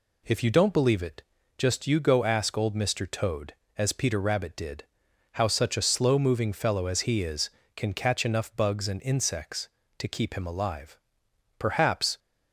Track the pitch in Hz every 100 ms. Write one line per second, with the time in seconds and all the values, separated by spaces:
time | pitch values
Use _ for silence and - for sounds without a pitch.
0 | _ _ - 117 117 156 202 165 127 104
1 | 85 - _ _ _ - 131 - - 156
2 | 143 127 110 113 - - 110 104 101 -
3 | 98 - 98 76 76 - _ - 104 -
4 | 131 104 101 104 87 - 80 73 _ _
5 | _ _ _ - 113 - 117 - - -
6 | 123 139 139 120 110 98 117 101 90 92
7 | - 110 85 76 - _ _ - 107 92
8 | 127 127 117 113 - - 104 104 101 95
9 | 131 135 - 82 - - - _ _ _
10 | 110 - 110 - 90 87 101 76 71 -
11 | _ _ _ _ _ _ 110 - 151 98
12 | - - _ _ _